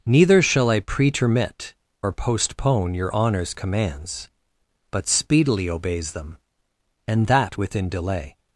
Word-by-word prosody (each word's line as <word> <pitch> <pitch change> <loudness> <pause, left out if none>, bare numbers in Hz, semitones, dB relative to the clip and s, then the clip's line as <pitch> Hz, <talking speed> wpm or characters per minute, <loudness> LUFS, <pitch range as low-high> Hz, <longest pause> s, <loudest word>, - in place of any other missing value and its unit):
Neither 180 +10 +7
shall 130 -6 +3
I 110 -2 +3
pretermit 125 +2 -1 0.3
or - - -2
postpone 115 -3 -1
your 90 0 -4
honour's 100 -6 -1
commands, 90 -9 -5 0.6
but - - -5
speedily 135 - +3
obeys 85 -1 -5
them, 80 -1 -13 0.7
and 110 0 +1
that 130 -7 +2
within 100 -1 -4
delay." 90 -5 -6
100 Hz, 120 wpm, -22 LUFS, 90-125 Hz, 0.7 s, Neither